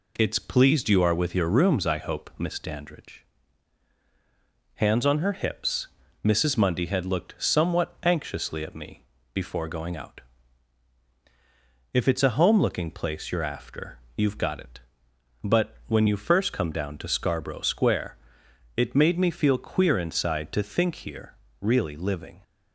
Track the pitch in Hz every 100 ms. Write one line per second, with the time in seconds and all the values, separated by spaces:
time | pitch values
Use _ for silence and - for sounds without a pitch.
0 | _ - 110 - - 127 131 131 120 98
1 | 87 85 87 92 82 107 190 123 85 78
2 | - 78 - - 82 - - 73 76 78
3 | - - _ _ _ _ _ _ _ _
4 | _ _ _ _ _ _ _ - 107 113
5 | 139 151 185 185 - - - - - _
6 | _ _ 107 107 151 117 95 85 85 95
7 | 90 90 - - - 151 175 170 - -
8 | 170 175 - 82 - 78 78 80 78 -
9 | _ _ _ 98 92 87 80 82 85 82
10 | - - - _ _ _ _ _ _ _
11 | _ _ _ _ _ _ _ _ _ 127
12 | 127 127 131 110 180 220 110 - 82 -
13 | 80 78 - 87 76 71 - 82 80 -
14 | - - 104 - 80 76 - - _ _
15 | _ _ _ _ 101 113 104 - - 110
16 | 107 101 - 175 190 - 85 78 71 78
17 | 90 - 90 82 78 78 - - 123 90
18 | - - - _ _ _ - - 120 139
19 | 160 175 180 - 143 127 - - 185 107
20 | 85 - - 78 78 104 - - 180 -
21 | - 69 - _ _ _ 104 123 80 73
22 | 92 90 76 90 _ _ _